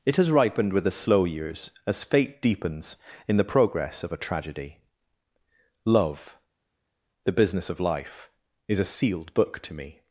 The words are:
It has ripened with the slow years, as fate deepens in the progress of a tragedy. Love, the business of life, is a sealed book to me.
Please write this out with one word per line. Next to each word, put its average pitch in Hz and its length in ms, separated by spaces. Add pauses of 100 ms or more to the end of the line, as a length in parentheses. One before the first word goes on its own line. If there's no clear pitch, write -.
It 139 120
has 175 160
ripened 113 420
with 92 120
the 95 60
slow 101 340
years, 78 440 (160)
as - 180
fate - 380
deepens 87 540 (320)
in 104 100
the 101 60
progress 101 600
of 82 80
a 82 60
tragedy. 73 640 (1040)
Love, 92 520 (880)
the 95 80
business 95 360
of 87 120
life, 80 500 (360)
is 107 100
a 95 60
sealed 90 500
book - 260
to - 140
me. 71 240 (120)